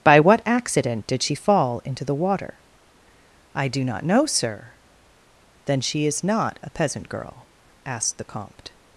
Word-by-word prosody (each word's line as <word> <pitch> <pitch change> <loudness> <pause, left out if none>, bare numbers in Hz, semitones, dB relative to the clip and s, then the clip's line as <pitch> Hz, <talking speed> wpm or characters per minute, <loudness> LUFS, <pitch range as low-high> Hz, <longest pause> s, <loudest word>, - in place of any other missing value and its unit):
"By 150 -1 +10
what 205 +9 +8
accident 145 - 0
did 130 -1 -2
she 150 - +1
fall 145 - +2
into 135 +1 -8
the 140 - -2
water?" 185 +5 -3 0.9
"I 140 - -1
do 135 0 -3
not 130 +3 -5
know, 255 - +4
sir." 290 - -2 0.9
"Then 140 -2 0
she 150 +4 -1
is 150 +1 -1
not 210 +3 -1
a - - -13
peasant - - -4
girl?" - - -12 0.4
asked - - -3
the - - -10
comte. - - -14
150 Hz, 160 wpm, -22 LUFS, 135-200 Hz, 0.9 s, By